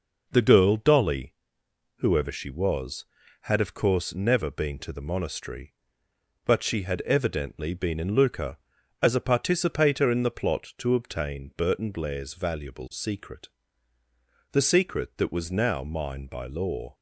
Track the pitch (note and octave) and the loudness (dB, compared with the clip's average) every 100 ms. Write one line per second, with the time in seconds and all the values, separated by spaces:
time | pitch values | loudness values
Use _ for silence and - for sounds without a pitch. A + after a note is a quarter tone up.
0 | _ _ _ B2 A2+ G#2+ F#2+ A2 - D3 | _ _ _ 2 8 8 8 4 4 4
1 | F#2 C#2 C2 _ _ _ _ _ _ _ | 4 -2 -6 _ _ _ _ _ _ _
2 | A2 D#2+ C#2+ - - C#2+ F#2+ D2 B1+ - | 2 2 0 -8 -10 -4 -2 -2 -6 -12
3 | - _ _ _ - G#2+ G#2 - G#2 F#2 | -18 _ _ _ -2 0 0 0 2 2
4 | - E2+ G2+ B2 D2+ C#2 D2+ C#2+ - C#2+ | -2 -4 0 0 -2 -4 -6 -6 -10 -8
5 | D2 F2+ D#2+ - - B1+ C2+ _ _ _ | -6 -4 -4 -8 -10 -12 -14 _ _ _
6 | _ _ _ _ - A2+ - A2 F#2 F2+ | _ _ _ _ 0 0 0 -4 -4 -4
7 | - C#3 G#2+ D#2+ C#2 - D#2 F#2 F2 D#2+ | 0 0 2 -2 -6 -6 -6 -2 -2 -2
8 | F2 A2+ C3+ - C#2 - _ _ _ _ | 0 2 2 0 -8 -8 _ _ _ _
9 | A#2+ B2 - B2 - F3 E3+ - D3+ C#3 | 2 2 0 0 0 0 0 2 2 4
10 | C3+ A#2+ A#2+ - F#2+ D2 - - A#2+ B2 | 0 2 0 0 0 0 -4 -6 0 0
11 | - E2+ D2 C#2+ C#2 - E2+ - G#2+ F#2+ | 0 -4 -4 -6 -10 -2 0 0 -2 -4
12 | D2 C#2 C#2 - F2 D#2 C#2+ C2 B1+ - | -4 -4 -8 -6 -4 -4 -8 -12 -12 -8
13 | - G2+ - - - _ _ _ _ _ | -6 -6 -10 -18 -18 _ _ _ _ _
14 | _ _ _ _ _ C#3 - F3 F#3 D2+ | _ _ _ _ _ 2 4 2 2 -4
15 | C2 - F#2+ F2 E2 F#2 A#2 D2 C#2 D#2+ | -6 -2 -2 -2 -2 0 0 0 -4 -4
16 | C#2+ C2+ C2+ B1 B1+ D2+ F#2+ B1+ A#1+ _ | -4 -6 -8 -8 -8 -4 -4 -4 -8 _